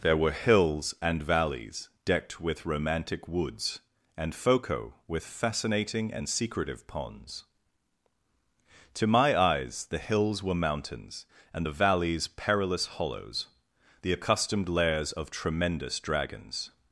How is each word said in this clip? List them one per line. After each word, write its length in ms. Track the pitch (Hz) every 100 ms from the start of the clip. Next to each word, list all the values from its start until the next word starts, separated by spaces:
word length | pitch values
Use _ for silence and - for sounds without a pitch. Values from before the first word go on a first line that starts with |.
There 160 | 85 80
were 140 | 80
hills 640 | 76 - 107 82 76 - -
and 220 | 85 82
valleys 680 | 76 82 78 65 55 - - _
decked 360 | - 85 - -
with 240 | 82 78
romantic 640 | 85 76 76 82 82 82 -
woods 540 | 87 71 58 - - _ _ _ -
and 160 | 80
foco 640 | - 123 127 - 64 55 - -
with 160 | 80
fascinating 880 | - - 117 113 113 104 104 113 110
and 160 | - 73
secretive 600 | - 113 - 69 62 -
ponds. 580 | 76 60 53 55 - _ _ _ _ _ _ _ _ _ _ _ _ _ - -
To 100 | -
my 320 | 110 113 143 92
eyes 480 | 90 73 62 -
the 140 | - 82
hills 420 | - 107 104 101
were 140 | 95
mountains 720 | 87 80 73 - 60 50 - - - _
and 140 | 85
the 60 | 85
valleys 580 | 73 98 92 85 82 -
perilous 560 | - - 104 95 90
hollows, 600 | - - 80 53 50 - - _ _ _ _ _
the 100 | 92
accustomed 560 | 87 - 107 - 104 87
lairs 440 | 87 85 78 76
of 180 | - 78
tremendous 680 | - 85 80 87 78 64 -
dragons. 680 | - 76 67 53 - - - _ _